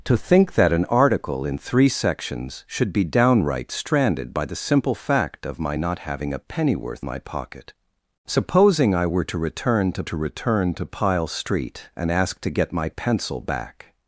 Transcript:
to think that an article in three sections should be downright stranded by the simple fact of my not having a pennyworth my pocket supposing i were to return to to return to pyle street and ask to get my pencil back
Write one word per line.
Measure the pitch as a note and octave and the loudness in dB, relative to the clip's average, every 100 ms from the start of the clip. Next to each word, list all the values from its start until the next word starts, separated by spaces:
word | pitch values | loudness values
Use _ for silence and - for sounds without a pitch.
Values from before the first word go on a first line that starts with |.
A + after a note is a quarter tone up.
to | - A#2+ | 2 0
think | - F#3 F#3+ | 6 6 6
that | - F2 | 4 4
an | E2 | 4
article | F2 A#2+ C3+ A2 - C2+ | 2 2 4 2 -2 -4
in | C#2+ C#2+ | -4 -6
three | - A#2+ C3+ | -2 2 2
sections | - F#2+ D#2+ - A#1+ B1+ - | 2 -2 -2 -8 -8 -8 -12
should | _ - A2 | _ -4 -2
be | G2+ | 0
downright | E2+ A#2+ B2 A#2+ D2 C2 B1 | 0 4 4 4 4 -2 -6
stranded | - - D3 B2+ D#2 B1 | -10 -2 0 2 0 -4
by | D2+ | -4
the | D2+ | -4
simple | F#2 - C#3+ C3+ | -6 2 2 2
fact | A2+ - C#3 D#2 - | -4 -2 0 0 -6
of | C#2 D2 | -10 -4
my | D2+ | -4
not | D2+ F2 F2 | -2 -2 -4
having | - C#2 C#2+ | -6 -6 -4
a | C#2 | -6
pennyworth | _ - D#3 D#2+ A#1 A#1 | _ -2 0 0 -4 -8
my | C#2 C2 | -8 -8
pocket | - D2 B1+ C2+ - _ _ _ _ _ - | -6 -8 -8 -16 -20 _ _ _ _ _ -2
supposing | - - F3+ G3+ D#3 A#2+ F2+ | -2 2 6 6 6 2 4
i | F2 | 2
were | F2+ E2 | 0 -2
to | E2+ | -2
return | D#2+ - - A2+ F#2 | -4 -2 0 2 2
to | F2 | -2
to | E2 D#2+ | -6 -4
return | D2+ - A#2+ G#2+ F2+ | -4 -4 0 2 0
to | E2 E2 | -2 -6
pyle | - G2+ F#2 D#2+ | -2 0 0 -2
street | - - F#2+ B1 - - - | -6 -4 -2 -2 -10 -18 -6
and | E2+ | -2
ask | F2 F#2 - | 0 0 -2
to | F#2+ | -4
get | D2 E2+ | -2 -2
my | F2 D#2+ | -2 -6
pencil | - - A2+ - B1 | -4 -2 -2 -2 -8
back | A#1+ C2 A1+ _ - _ | -6 -6 -8 _ -20 _